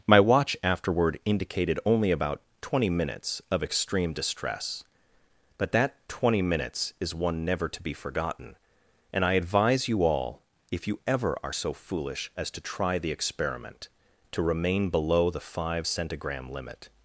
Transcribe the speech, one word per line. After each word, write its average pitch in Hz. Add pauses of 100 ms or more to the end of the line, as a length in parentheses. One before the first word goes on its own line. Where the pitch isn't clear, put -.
My 104
watch 117
afterward 85
indicated 92
only 113
about 73 (200)
twenty 123
minutes 82 (100)
of 90
extreme 85
distress, - (760)
but 95
that 123 (120)
twenty 113
minutes 82
is 85
one 82
never 87
to -
be 80
forgotten, 78 (580)
and 92
I 90
advise 101
you 107
all, 69 (300)
if -
you 107
ever 123
are 69
so 76
foolish 71
as 85
to -
try 90
the 80
experiment, - (420)
to -
remain 87
below 85
the 85
five 82
centigram 71
limit. 64 (160)